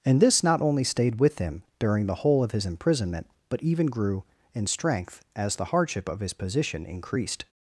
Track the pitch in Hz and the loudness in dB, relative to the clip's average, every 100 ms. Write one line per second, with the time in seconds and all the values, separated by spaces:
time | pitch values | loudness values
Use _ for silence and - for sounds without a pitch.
0 | 139 131 247 - 175 165 151 143 131 - | 4 6 6 6 2 2 2 0 0 0
1 | 120 110 147 - 85 76 _ _ 113 104 | 0 4 2 2 -6 -6 _ _ 0 2
2 | 101 90 147 139 117 110 95 85 165 147 | 0 0 2 2 2 -2 -4 -2 0 0
3 | 95 85 - _ _ - 160 165 156 117 | -2 -6 -8 _ _ -4 -2 0 0 0
4 | 101 95 - _ _ 120 101 - 170 110 | -2 -2 -8 _ _ -6 -4 -2 -2 -2
5 | 87 - _ - 101 - 92 175 170 101 | -4 -16 _ -6 -4 -4 -2 0 0 -4
6 | - 104 95 - 92 123 - 80 85 90 | -6 -6 -6 -6 -4 -2 -2 -6 -8 -10
7 | - - - - - _ | -6 -4 -4 -8 -14 _